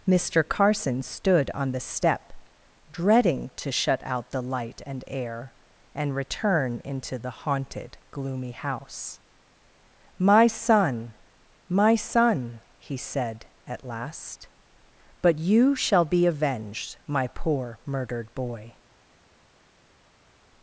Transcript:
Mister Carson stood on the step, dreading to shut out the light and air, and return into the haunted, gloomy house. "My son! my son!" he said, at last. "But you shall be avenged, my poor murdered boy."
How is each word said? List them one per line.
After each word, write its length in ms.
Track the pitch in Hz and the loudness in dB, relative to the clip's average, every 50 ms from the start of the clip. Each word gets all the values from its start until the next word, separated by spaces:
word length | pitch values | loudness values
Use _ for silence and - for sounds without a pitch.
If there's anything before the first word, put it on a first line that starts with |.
| _ | _
Mister 380 | 190 185 175 - - - 165 151 | 4 2 4 2 2 0 0 0
Carson 600 | - - - 202 208 214 - - 143 120 127 135 | 0 2 4 4 4 4 2 -2 -2 -2 -2 -4
stood 480 | - - - - 196 185 160 131 - - | -8 -12 -2 2 4 4 4 4 0 -2
on 180 | - 139 135 | -2 -2 -2
the 80 | 127 127 | -2 -4
step, 540 | - - - - - 165 139 - - _ - - - _ _ _ _ _ _ _ _ - | -6 -8 -4 0 2 2 2 0 -4 _ -16 -16 -16 _ _ _ _ _ _ _ _ -14
dreading 600 | - - 170 202 214 240 226 190 139 123 120 131 _ | -8 0 4 6 6 6 6 4 0 0 -6 -10 _
to 140 | - - - | -8 -8 -4
shut 300 | 131 - - 156 135 - - | -4 -2 0 0 0 0 0
out 280 | 139 131 123 120 _ | -4 -4 -4 -4 _
the 100 | - 135 | -6 -6
light 400 | 123 127 131 127 117 117 - - - | -4 -4 -4 -4 -4 -6 -10 -12 -10
and 180 | 143 135 127 120 - | -10 -10 -10 -8 -8
air, 440 | - 135 123 117 117 117 120 123 _ _ _ _ _ _ _ _ _ | -6 -6 -6 -6 -8 -10 -10 -12 _ _ _ _ _ _ _ _ _
and 220 | 151 151 143 135 | -4 -4 -2 -2
return 640 | 135 135 _ - - - 208 185 160 135 123 120 113 - | -4 -4 _ -6 -2 0 2 2 2 0 0 -4 -6 -6
into 340 | 139 135 131 - - 135 120 | -6 -6 -6 -6 -8 -10 -8
the 120 | 120 127 | -8 -10
haunted, 680 | - - - 151 139 135 135 - - - - - - - _ _ | -10 -6 -4 -2 -2 -2 -4 -6 -10 -12 -12 -12 -16 -20 _ _
gloomy 420 | - 139 135 135 131 131 127 123 | -10 -8 -6 -6 -6 -6 -6 -8
house. 680 | 123 - - 143 131 120 135 - - - - - - _ _ _ _ _ _ _ _ _ _ _ _ _ _ _ _ _ _ _ _ - | -10 -8 -6 -6 -6 -6 -8 -14 -14 -14 -14 -14 -14 _ _ _ _ _ _ _ _ _ _ _ _ _ _ _ _ _ _ _ _ 0
"My 300 | 180 196 202 220 233 233 | 4 6 6 6 6 4
son! 640 | - - - - 226 208 190 147 123 113 117 117 - _ _ _ _ _ _ _ _ _ _ _ | 2 -2 2 2 4 4 4 2 0 -4 -8 -10 -14 _ _ _ _ _ _ _ _ _ _ _
my 280 | 175 196 208 220 226 | 2 4 4 4 4
son!" 680 | 214 - - - 233 240 240 208 139 123 117 117 110 _ _ _ _ | 2 0 0 2 2 4 4 2 0 -2 -6 -10 -12 _ _ _ _
he 180 | - - 139 | -10 -8 -8
said, 520 | 127 - - - 143 123 113 110 110 - - _ _ _ - | -8 -8 -4 -4 -2 -2 -2 -6 -10 -16 -20 _ _ _ -12
at 160 | 123 - - | -12 -10 -8
last. 640 | 127 117 113 120 151 - - - - - _ - - _ _ _ _ _ _ _ _ _ _ _ - - _ | -10 -8 -8 -8 -10 -12 -14 -16 -16 -16 _ -18 -20 _ _ _ _ _ _ _ _ _ _ _ -20 -10 _
"But 180 | - 175 160 151 | 2 2 2 4
you 380 | 160 175 208 226 247 277 277 | 2 4 6 6 6 6 4
shall 300 | - - - 208 180 170 | 2 2 4 4 4 4
be 200 | 151 180 175 175 | 4 4 4 4
avenged, 680 | 175 160 143 151 143 131 110 107 104 101 - - - - - _ | 4 4 2 0 0 0 -2 -6 -8 -8 -10 -10 -12 -14 -14 _
my 220 | - 147 139 131 120 | -2 0 0 0 -2
poor 500 | - - - 165 151 135 127 120 113 - _ | -2 0 0 2 2 0 -2 -6 -10 -12 _
murdered 500 | 139 139 135 127 117 127 117 113 110 _ | -6 -4 -4 -4 -4 -4 -6 -6 -8 _
boy." 420 | 135 127 123 120 110 107 117 - _ _ _ _ _ _ _ _ _ _ _ _ _ _ _ _ _ _ _ _ _ _ _ _ _ _ _ _ _ _ _ _ _ _ _ _ _ | -6 -6 -4 -6 -8 -12 -16 -20 _ _ _ _ _ _ _ _ _ _ _ _ _ _ _ _ _ _ _ _ _ _ _ _ _ _ _ _ _ _ _ _ _ _ _ _ _